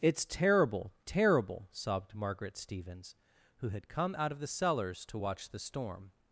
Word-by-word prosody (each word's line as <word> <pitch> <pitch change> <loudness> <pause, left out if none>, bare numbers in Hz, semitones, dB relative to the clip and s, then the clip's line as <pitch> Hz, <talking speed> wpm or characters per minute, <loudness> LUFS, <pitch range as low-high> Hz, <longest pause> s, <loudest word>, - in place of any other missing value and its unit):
"It's 160 0 +5
terrible, 140 - +4
terrible," 145 - +4
sobbed 95 0 -4
Margaret 100 -2 -5
Stevens, 90 -1 -10 0.4
who 120 - -4
had 100 -3 -7
come 180 +5 -1
out 150 -1 0
of 145 - -8
the 145 - -5
cellars 145 - 0
to 110 - -9
watch 100 -3 -4
the 105 - -10
storm. 95 -7 -7
105 Hz, 160 wpm, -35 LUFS, 95-155 Hz, 0.4 s, It's